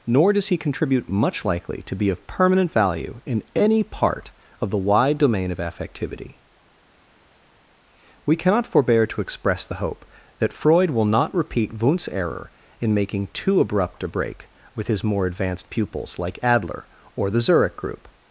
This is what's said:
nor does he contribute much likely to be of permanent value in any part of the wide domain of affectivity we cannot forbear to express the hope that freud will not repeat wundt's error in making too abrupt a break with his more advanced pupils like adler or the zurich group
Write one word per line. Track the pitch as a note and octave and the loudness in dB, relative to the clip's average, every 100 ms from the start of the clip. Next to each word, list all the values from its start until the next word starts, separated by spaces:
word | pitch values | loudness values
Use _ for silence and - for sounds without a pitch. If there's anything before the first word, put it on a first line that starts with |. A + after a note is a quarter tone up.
| - | 2
nor | B2 F#3 | 4 4
does | G3+ - | 2 0
he | F3 | 0
contribute | D3+ C3+ C3+ C3 - | 0 -2 0 0 0
much | G2 C#3+ - | 0 0 -2
likely | G#2 E2+ - - | -2 -2 -4 -10
to | - | -8
be | F#2+ G2+ | -2 -2
of | F2+ - | -2 -8
permanent | - F#3 F#3+ F3+ | 0 2 4 2
value | A2+ G2 E2 C2+ A#2 | 2 0 -2 -8 -10
in | - A2+ - | -4 -4 -2
any | - G#3+ A3 | 0 2 2
part | G#3 - A2 - - _ _ - | 0 0 -2 -2 -10 _ _ -8
of | G#2 | -4
the | G2+ | -2
wide | F#2+ G#2 C3+ D3+ | 2 2 2 2
domain | C#3+ G#2 F#2 | 2 2 -2
of | F2+ | -4
affectivity | E2+ - - - E2 - - - _ _ _ _ _ _ _ _ _ _ _ _ _ _ _ _ _ _ - | -6 -8 -12 -8 -8 -8 -14 -18 _ _ _ _ _ _ _ _ _ _ _ _ _ _ _ _ _ _ -2
we | E3 | 0
cannot | F#3 G#3+ A3+ | 2 2 2
forbear | D#3 B2 A2+ A2 | 2 4 4 2
to | - | -2
express | F#2+ - G#2 F2+ - | -6 -2 -2 -2 -4
the | F2+ | -6
hope | F2+ E2+ - - - _ | -6 -6 -16 -20 -20 _
that | A2 | -4
freud | - D3+ E3+ F3+ | 0 2 4 4
will | A#2+ G#2 | 2 2
not | A2+ D#3 | 2 2
repeat | F#3 D#3 A#2+ G#2 G#2+ | -2 -2 -2 -2 0
wundt's | A#2 F3+ - | 0 0 -4
error | F#2+ E2+ - - _ _ _ | -4 -4 -6 -12 _ _ _
in | A2+ | 0
making | G#2 G2+ G2+ G2 | 2 0 -2 -4
too | - - G3 | -4 0 2
abrupt | A2+ G#2 F2+ - | 2 0 -2 -4
a | F2 | -6
break | F#2 A#1 - - _ - - | -4 -4 -8 -20 _ -14 -8
with | G#2+ | -2
his | G#2 | -2
more | G#2+ G2+ F#2 | 0 0 -2
advanced | F2 F#2 F2+ - | -2 -4 -4 -6
pupils | - G#2 D2+ - - | -4 -4 -4 -8 -6
like | F2 - | -6 -2
adler | B2 A#2+ F2 - - - - - | 2 2 0 -10 -14 -20 -14 -4
or | G2 | -2
the | A2+ | 0
zurich | A#2+ E3 G2 - | 4 4 2 -2
group | C2+ - - _ _ | -8 -8 -18 _ _